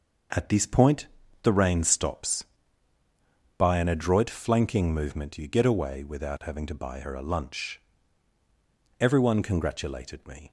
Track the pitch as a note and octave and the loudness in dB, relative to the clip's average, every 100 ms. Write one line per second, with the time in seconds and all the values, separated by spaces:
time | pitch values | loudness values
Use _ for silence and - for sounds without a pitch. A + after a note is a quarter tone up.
0 | _ _ _ - - G#2 - A#2 C3 D3 | _ _ _ -6 0 0 2 6 6 4
1 | - - - _ A#2+ G2 F#2 F2 D#2+ - | -6 -20 -20 _ 2 4 4 2 2 0
2 | D#2 - - - - _ _ _ _ _ | 0 -4 -6 -6 -8 _ _ _ _ _
3 | _ _ _ _ _ _ F2+ F2 E2+ D#2+ | _ _ _ _ _ _ 2 4 0 0
4 | E2 F#2 A#2 - - A2+ A2+ G#2+ E2+ D#2 | 2 2 2 -4 0 2 2 0 0 0
5 | D2 D2+ D2 - D2 A#2 B2 G#2 C#2 C2+ | -4 -6 -10 -10 -2 2 2 2 -2 -6
6 | C#2+ C#2+ C#2+ D2 - D2+ D#2 D2 B1+ C2 | -10 -8 -8 -8 -8 -8 -8 -8 -10 -10
7 | C2+ C2 C#2+ E2+ C2 - - - _ _ | -10 -8 -4 -4 -4 -10 -12 -14 _ _
8 | _ _ _ _ _ _ _ _ _ _ | _ _ _ _ _ _ _ _ _ _
9 | B2 C3+ B2 G#2+ F#2 F2+ D2 - D2 B1+ | 2 4 4 2 2 0 0 -4 -8 -8
10 | C2 - - C2+ D2 | -12 -16 -16 -20 -18